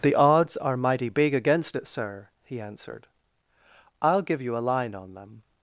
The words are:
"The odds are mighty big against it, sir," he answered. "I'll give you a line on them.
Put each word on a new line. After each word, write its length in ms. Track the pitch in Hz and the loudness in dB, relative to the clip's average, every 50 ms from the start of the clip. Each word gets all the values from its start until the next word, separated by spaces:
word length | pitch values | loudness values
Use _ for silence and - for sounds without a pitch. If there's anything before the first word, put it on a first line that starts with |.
| - | 4
"The 120 | 143 - | 4 6
odds 420 | - 143 143 151 160 170 160 - | 6 6 6 6 6 4 0 -4
are 200 | - - 139 127 | -6 -4 -4 -2
mighty 320 | 127 127 127 131 123 127 117 | 0 0 0 0 0 -2 -2
big 260 | 101 143 151 151 139 | 0 2 2 2 2
against 420 | 131 113 147 151 170 156 - - | 0 2 2 2 2 0 -4 -8
it, 100 | 131 - | -8 -8
sir," 440 | - - - 113 101 101 98 104 _ _ _ _ | -8 -8 -6 -6 -8 -8 -14 -16 _ _ _ _
he 160 | _ 131 120 | _ -10 -10
answered. 440 | 107 104 104 - - - 117 113 _ _ _ _ _ _ _ _ _ _ _ _ _ _ _ - _ _ _ _ | -10 -12 -14 -16 -16 -16 -16 -16 _ _ _ _ _ _ _ _ _ _ _ _ _ _ _ -20 _ _ _ _
"I'll 200 | - 156 180 196 | 2 2 2 2
give 200 | 190 - 165 139 | 0 0 -4 -2
you 160 | 127 120 117 | -2 -4 -4
a 60 | 117 120 | -2 0
line 320 | 123 127 131 123 113 98 | 0 0 0 -2 -4 -8
on 180 | 95 95 95 95 | -10 -14 -14 -16
them. 300 | 95 101 104 110 110 _ _ _ _ | -18 -18 -18 -20 -20 _ _ _ _